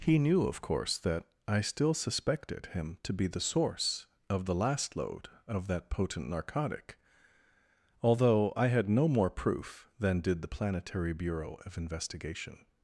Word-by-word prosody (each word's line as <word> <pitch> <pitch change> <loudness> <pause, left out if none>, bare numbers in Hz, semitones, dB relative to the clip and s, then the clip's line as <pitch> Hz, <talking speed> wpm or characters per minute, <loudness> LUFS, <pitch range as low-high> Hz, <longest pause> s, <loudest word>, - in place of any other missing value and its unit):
He 160 -2 +6
knew, 165 +5 +5
of - - -6
course, - - 0
that 85 0 -2 0.2
I 105 0 +2
still 145 +9 +2
suspected 160 - -2
him 85 0 -6
to - - -4
be 95 0 0
the 85 - -5
source - - +1 0.2
of 95 -1 0
the 90 - +1
last 135 +10 0
load - - -6 0.2
of 100 -4 -4
that 90 -3 -3
potent - - -3
narcotic, - - -4 1.0
although 115 -3 +6
I 125 +2 +4
had 120 -4 +3
no 130 +10 +5
more 110 -9 +4
proof - - -4
than 95 -3 +2
did 90 -2 0
the 85 - -7
Planetary 90 -2 -3
Bureau 80 -2 -4
of 95 - -12
Investigation. 80 -1 -7
95 Hz, 160 wpm, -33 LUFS, 85-120 Hz, 1.0 s, He